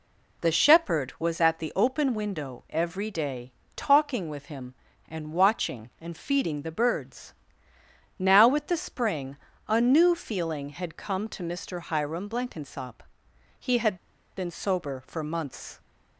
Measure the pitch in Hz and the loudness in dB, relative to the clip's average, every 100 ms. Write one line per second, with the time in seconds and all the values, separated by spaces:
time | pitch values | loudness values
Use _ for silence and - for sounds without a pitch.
0 | _ _ _ _ 170 - - - - 160 | _ _ _ _ 0 2 6 4 4 -2
1 | 131 - 165 165 165 - 160 - 247 262 | -2 -2 -4 2 2 2 -4 0 0 2
2 | 277 214 208 170 135 123 _ 160 170 185 | 0 0 -4 -4 -6 -10 _ -2 -2 -2
3 | 214 175 143 127 123 _ _ - - 285 | -4 -2 -4 -4 -10 _ _ -12 4 4
4 | 302 226 165 147 - 143 127 - _ _ | 4 -4 -4 -6 -8 -8 -8 -12 _ _
5 | _ 160 151 165 190 220 - 123 110 _ | _ -8 -4 4 4 4 -6 -6 -12 _
6 | 165 165 - 277 196 147 156 170 240 180 | -10 -10 -2 0 0 -2 -4 0 0 0
7 | 131 - - _ _ _ _ _ _ _ | -6 -18 -20 _ _ _ _ _ _ _
8 | _ - 185 190 240 294 - 339 - - | _ -2 4 8 6 4 0 -4 -4 -2
9 | 233 156 135 143 - _ - 226 240 285 | -2 0 -4 -10 -20 _ -2 2 6 6
10 | 349 339 - 196 165 151 143 143 175 - | 6 2 -2 -2 0 -2 -6 -6 -8 -8
11 | - 190 214 - 170 175 - 175 - 156 | -4 -2 -2 -6 -4 -4 -6 -10 -2 -2
12 | 147 165 202 233 247 170 139 - 127 - | 0 -4 -4 -4 -4 -6 -8 -8 -10 -12
13 | - _ _ _ _ _ - 240 220 185 | -20 _ _ _ _ _ 0 2 2 -2
14 | _ _ _ - 175 - - 185 143 131 | _ _ _ -8 -6 -4 -2 -2 -2 -8
15 | - 165 151 165 147 - - - _ _ | -8 -6 -4 -4 -4 -10 -16 -18 _ _
16 | _ | _